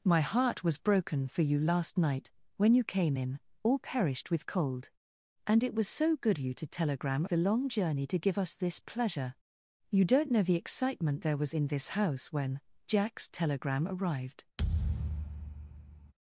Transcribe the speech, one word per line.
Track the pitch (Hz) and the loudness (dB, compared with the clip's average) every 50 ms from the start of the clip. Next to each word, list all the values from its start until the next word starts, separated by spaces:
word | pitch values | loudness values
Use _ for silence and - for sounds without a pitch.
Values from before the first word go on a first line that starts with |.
| _ | _
My | 185 175 160 | 4 4 4
heart | 151 - 190 240 262 254 - - - | 2 2 0 2 2 0 -2 0 -2
was | 170 151 - | -2 -2 0
broken | _ 208 202 190 175 - 156 135 135 | _ 2 2 2 2 0 -2 -2 -2
for | 131 - - 160 | -2 0 0 2
you | 143 147 143 | 2 2 2
last | 151 160 175 175 170 - - | 2 2 2 2 0 0 0
night, | 185 165 147 135 131 - - _ - - - _ | 2 2 2 0 -2 -6 -10 _ -20 -20 -20 _
when | - 202 220 240 | 2 4 4 6
you | 254 226 | 4 2
came | - - 190 175 156 139 | 0 0 0 2 2 2
in | 131 127 127 131 147 _ - - _ - | 0 -2 -4 -4 -8 _ -20 -20 _ 0
all | 226 269 | 0 0
perished | 262 - - - 262 196 147 131 - - - | 0 -2 -4 -2 0 0 0 0 -2 -2 -2
with | 170 156 - | -4 -2 -2
cold. | - - 185 151 135 127 127 127 - _ _ _ _ _ _ _ _ _ _ _ | -2 -2 0 0 0 -2 -4 -8 -12 _ _ _ _ _ _ _ _ _ _ _
And | - 220 226 254 | 2 4 4 4
it | 247 202 | 2 0
was | 220 214 | 0 -2
so | - - - 302 330 320 | 0 0 0 2 2 2
good | - - 226 185 151 | 2 2 0 0 2
you | 131 127 123 | 0 -4 -4
to | - 160 | -4 -8
telegram | - - - 170 147 143 135 - 139 135 139 165 | -8 -4 -2 0 0 0 0 -2 -2 0 0 0
the | - 175 | 0 0
long | 165 170 196 214 240 269 262 | 2 2 2 2 0 0 -2
journey | - 220 185 165 147 139 139 | 0 0 0 0 0 -2 -2
to | - - 175 | -2 -2 0
give | - 196 175 202 | 0 0 0 0
us | 185 - - | -2 -4 -4
this | - 180 175 - - | -4 -4 -4 -4 -6
pleasure. | _ - - 233 240 208 - 147 131 127 - _ _ _ _ _ _ _ _ _ _ _ | _ -8 -4 -4 -2 -2 -2 -4 -4 -6 -8 _ _ _ _ _ _ _ _ _ _ _
You | - 190 190 | 2 2 4
don't | 175 247 285 311 294 | 6 4 4 4 4
know | 247 220 185 | 2 2 4
the | 180 180 | 4 2
excitement | 165 - - - - 254 262 262 - 165 151 143 139 | 2 0 -2 -2 0 -2 -2 -2 0 0 0 0 0
there | - 156 151 | 0 -2 0
was | 139 147 143 | 0 -2 -2
in | - 156 147 | 0 0 0
this | 139 147 139 - - | 0 0 -2 -2 -2
house | - 202 214 170 135 131 - - | -2 0 0 0 0 -2 -6 -4
when | - 147 139 135 135 139 _ - - - _ | -4 -2 -2 -2 -4 -6 _ -16 -20 -20 _
Jack's | - - 202 202 226 _ - - | 0 0 2 2 0 _ -6 -8
telegram | - - - 175 151 143 135 - 139 135 135 156 196 | -6 -2 -2 0 0 0 0 -2 -2 0 0 0 -2
arrived! | 190 180 196 180 151 131 127 131 - - - _ _ - - - - - - - - - - - - - - - - - - - - - - - - - - - - - - - _ _ _ _ | -2 -2 -2 -2 -2 -2 -4 -8 -12 -16 -20 _ _ -2 0 0 2 0 0 0 -2 -2 -2 -4 -4 -6 -8 -10 -10 -12 -12 -12 -14 -14 -16 -16 -18 -20 -20 -20 -20 -20 -20 -20 _ _ _ _